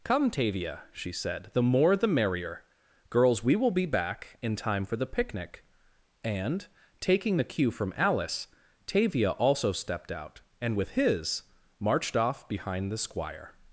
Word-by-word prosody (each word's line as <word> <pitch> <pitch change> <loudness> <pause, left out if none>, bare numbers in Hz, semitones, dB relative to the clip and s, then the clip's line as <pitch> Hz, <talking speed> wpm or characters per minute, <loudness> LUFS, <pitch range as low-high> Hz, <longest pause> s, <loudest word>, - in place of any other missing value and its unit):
"Come, 265 +1 +3
Tavia," 105 - -2
she - - -7
said, - - -5
"the 125 - +3
more 130 +10 +6
the 215 +4 +2
merrier. 100 - 0 0.4
Girls 120 -1 +5
we 125 - +5
will 245 +2 +3
be 185 0 +2
back 105 - -3
in 110 -2 -1
time 100 -2 -1
for 105 - -3
the 130 - -1
picnic," 105 - -5 0.6
and, 115 - -2 0.3
taking 190 +1 +3
the - - +3
"cue" 135 -7 +1
from 100 -4 -4
Alice, - - +1 0.4
Tavia 185 - +3
also 140 -5 +3
stepped 90 - -5
out, - - -10 0.2
and 115 -2 -1
with 95 -1 -1
his, - - +1 0.4
marched - - +1
off 120 +4 +1
behind 95 -1 -4
the 110 - -3
squire. 115 0 -6
120 Hz, 155 wpm, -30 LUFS, -, 0.6 s, more